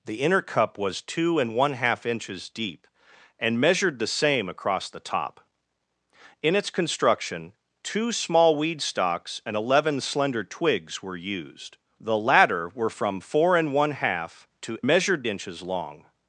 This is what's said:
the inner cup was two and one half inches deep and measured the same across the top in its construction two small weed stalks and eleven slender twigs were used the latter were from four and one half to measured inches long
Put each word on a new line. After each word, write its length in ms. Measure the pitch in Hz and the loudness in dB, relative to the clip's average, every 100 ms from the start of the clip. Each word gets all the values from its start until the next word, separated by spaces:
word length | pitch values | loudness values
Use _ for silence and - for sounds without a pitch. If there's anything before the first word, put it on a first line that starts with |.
the 160 | - 110 | -8 -2
inner 200 | 147 190 | 2 0
cup 360 | - 135 107 - | 2 2 2 0
was 240 | 101 85 | -4 -4
two 380 | - - 170 165 | -6 -2 0 2
and 160 | 117 | 0
one 180 | 113 143 | 2 0
half 320 | 123 123 107 | 2 0 0
inches 440 | 120 117 - 90 - | -2 -4 -6 -10 -10
deep 380 | - 110 73 _ _ _ - _ _ | -6 -6 -8 _ _ _ -20 _ _
and 200 | 113 117 | 0 2
measured 400 | 151 185 190 127 | 4 4 0 0
the 80 | 110 | -4
same 420 | - 147 135 92 | 0 2 2 -2
across 400 | - 104 92 - | -4 -2 -2 -4
the 100 | - | -12
top 420 | - 92 71 - _ _ _ _ _ _ _ _ - _ | -4 -4 -4 -10 _ _ _ _ _ _ _ _ -20 _
in 140 | 151 | 0
its 140 | 196 196 | 0 0
construction 840 | - 165 - 135 104 - 87 82 _ _ _ | -4 -2 2 2 2 0 -8 -10 _ _ _
two 280 | - 202 233 | -6 -4 -2
small 440 | - - 165 165 | -4 2 6 6
weed 260 | 147 160 156 | 4 -2 -4
stalks 600 | - - 90 87 - - | -4 -2 -2 -2 -8 -12
and 100 | - | -6
eleven 460 | 107 117 139 151 139 | -4 2 4 4 -2
slender 420 | - 147 139 117 | -2 -2 0 -2
twigs 580 | 95 - 165 107 80 - | -6 -2 0 0 -4 -10
were 140 | 95 | -8
used 600 | 90 92 98 71 - - _ _ _ | -8 -6 -6 -8 -16 -20 _ _ _
the 180 | 107 110 | -2 0
latter 520 | 113 165 170 90 85 | 6 6 6 2 -4
were 200 | 120 113 | -2 -4
from 300 | - 107 95 | 0 -2 -2
four 360 | - 151 175 | 0 2 4
and 180 | 175 156 | 4 2
one 180 | 135 147 | 2 0
half 560 | 135 127 90 82 - _ _ | 0 -2 -2 -6 -12 _ _
to 180 | - 113 | -10 -4
measured 400 | 123 170 180 170 117 | 2 2 2 -2 -2
inches 360 | 98 - 82 | -4 -8 -10
long 420 | 87 92 76 76 - _ | -6 -4 -6 -10 -20 _